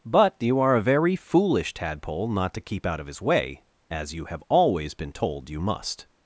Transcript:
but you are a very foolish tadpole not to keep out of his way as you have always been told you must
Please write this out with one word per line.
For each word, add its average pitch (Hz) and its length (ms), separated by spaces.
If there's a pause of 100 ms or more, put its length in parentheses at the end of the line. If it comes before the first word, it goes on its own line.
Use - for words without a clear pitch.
but 170 340
you 123 200
are 131 160
a 113 60
very 147 340
foolish 170 580
tadpole 78 540
not 98 280
to - 60
keep - 240
out 82 140
of 73 80
his 71 140
way 73 420 (260)
as 78 240
you 80 120
have 80 240
always 104 440
been 73 180
told 71 380
you 76 120
must - 460 (180)